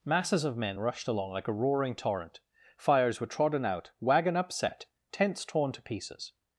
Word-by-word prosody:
Masses 175 +3 +2
of 140 -6 -2
men 100 -4 -3
rushed 120 +4 -3
along 100 -5 -2
like 95 +3 -6
a 115 - 0
roaring 135 +2 +1
torrent. 95 -6 -4 0.4
Fires 125 -5 +4
were 115 - -3
trodden 150 -2 +1
out, 90 -3 -3
wagon 165 +9 +4
upset, 180 0 -2 0.3
tents 200 -2 +1
torn 145 -4 0
to - - -12
pieces. - - -8
130 Hz, 175 wpm, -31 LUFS, 110-155 Hz, 0.4 s, Fires